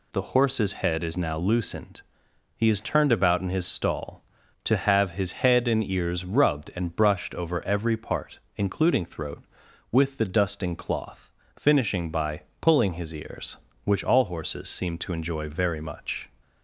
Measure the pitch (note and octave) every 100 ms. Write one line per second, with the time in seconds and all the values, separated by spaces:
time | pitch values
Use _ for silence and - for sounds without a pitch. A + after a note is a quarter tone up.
0 | _ G2+ - B2+ C3+ - G#2 - F2+ E2
1 | E2+ E2+ E2 D#2+ F2+ A#2+ A2 D#2 - -
2 | _ _ _ _ _ _ A2+ G#2 - D3+
3 | D3 G#2+ F2+ F2 F2+ F#2+ - - F#2 D2+
4 | - - _ _ _ _ - G#2 - G2+
5 | G2 F2+ F#2 - B2+ B2 A#2+ A2 G2+ F#2
6 | F2 F2 F2+ A2 B2 D2+ - - F2 -
7 | G#2+ F#2+ - - E2+ F2 - G2+ A2+ A2
8 | - D#2+ D2+ - _ - G2 - D#3+ C3+
9 | E2 - D2 C#2+ _ _ - _ _ B2
10 | C3+ - G#2 G#2 G2+ - F2+ E2+ - D#2
11 | - - _ _ _ - - D3 A#2+ F#2
12 | E2 D#2+ D2+ D#2 _ _ - D3+ G2+ E2+
13 | D#2+ D#2+ - - - - _ _ - G2
14 | - B2 G#2+ E2+ D#2 E2 - - F2+ E2+
15 | - E2+ D#2+ D#2+ D#2 D#2+ F2+ D#2 D#2 -
16 | - - - _ _ _